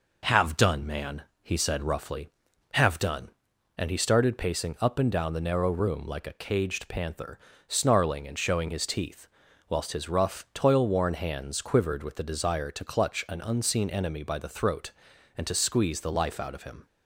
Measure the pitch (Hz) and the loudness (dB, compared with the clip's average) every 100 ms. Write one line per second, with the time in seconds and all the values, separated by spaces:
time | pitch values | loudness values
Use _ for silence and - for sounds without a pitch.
0 | _ _ - 110 82 76 101 73 73 73 | _ _ 4 4 4 4 4 4 -4 -6
1 | 71 71 - _ - 82 - 73 73 78 | -6 -10 -14 _ -4 -2 0 -2 -2 -4
2 | - 69 78 _ _ _ _ - 120 80 | -4 -10 -10 _ _ _ _ 2 2 4
3 | 92 71 64 _ _ _ _ - 85 90 | -2 -2 -8 _ _ _ _ -6 -4 -2
4 | - 113 123 117 92 85 85 78 120 - | 4 4 4 0 -2 -2 -4 0 0 2
5 | 131 92 80 80 85 87 90 85 98 73 | 2 2 0 -2 0 2 2 2 0 0
6 | 69 73 - - - 101 95 - - - | -6 -8 -8 -12 -2 0 0 -4 -6 -4
7 | 82 80 - - - - _ - 135 107 | -4 -6 -12 -14 -20 -20 _ 0 6 6
8 | 82 71 69 73 - 85 82 82 - - | 4 0 -6 -4 0 0 0 -4 -4 -2
9 | 82 - - _ _ _ _ 80 - 78 | -4 -8 -20 _ _ _ _ -4 -2 -8
10 | 76 90 95 - - - 135 135 120 92 | 0 2 2 -2 -14 2 4 6 4 2
11 | 90 82 87 69 69 76 - 131 80 71 | 2 0 -4 -4 -6 -8 2 2 2 -4
12 | 76 - 78 78 87 82 73 - - - | -6 -8 -6 -2 0 -2 -4 -8 -2 0
13 | 101 - - 90 - 117 113 117 101 95 | 2 0 -8 -8 -2 0 0 0 0 0
14 | 87 76 73 73 - - 107 80 - _ | -2 -4 -6 -6 -6 0 0 0 -8 _
15 | - - _ - 95 - - 123 92 80 | -20 -20 _ -8 -4 0 2 2 2 0
16 | - 82 78 - 69 69 - - - _ | -2 0 0 -2 -8 -10 -14 -16 -20 _